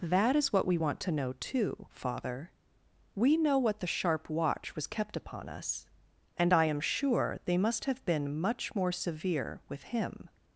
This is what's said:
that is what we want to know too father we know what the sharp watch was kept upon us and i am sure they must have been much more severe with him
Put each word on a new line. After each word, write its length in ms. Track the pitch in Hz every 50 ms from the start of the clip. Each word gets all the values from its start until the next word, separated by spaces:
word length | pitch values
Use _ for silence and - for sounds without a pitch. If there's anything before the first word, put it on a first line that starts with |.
that 340 | 180 160 175 190 214 240 269
is 160 | 302 - -
what 140 | - 196 -
we 140 | - 180
want 240 | 160 160 147 - -
to 100 | - 180
know 220 | 156 151 135 127 131
too 540 | - - - - 262 214 143 - - - -
father 600 | - - - 127 123 120 - 131 123 131 160 - _ _ _ _ _ _ _ _ _ _ _ _ _
we 220 | 196 226 269 302
know 220 | 330 311 302 277 269
what 220 | 254 226 208 -
the 60 | -
sharp 420 | 170 - - - 180 160 156 - -
watch 460 | 151 160 165 147 - - - - -
was 100 | - -
kept 300 | - - - 208 - -
upon 320 | 165 - - - 104 - 78
us 400 | 76 87 - - - - - - - - _ _ _ _ _ _ _
and 160 | - 175 175 180
i 120 | 165 160
am 180 | 156 147 147
sure 580 | - - - - 285 277 240 147 120 123 - - _
they 120 | - 175
must 280 | 180 196 220 240 - -
have 200 | 269 254 - _
been 340 | - 165 151 143 143 147 151
much 360 | 170 208 - - - - -
more 160 | 202 185 180
severe 680 | 170 - - 175 156 151 - 185 170 143 117 73 78 - _ -
with 160 | 143 - -
him 440 | - - 233 185 110 - - - - _ _ _ _ _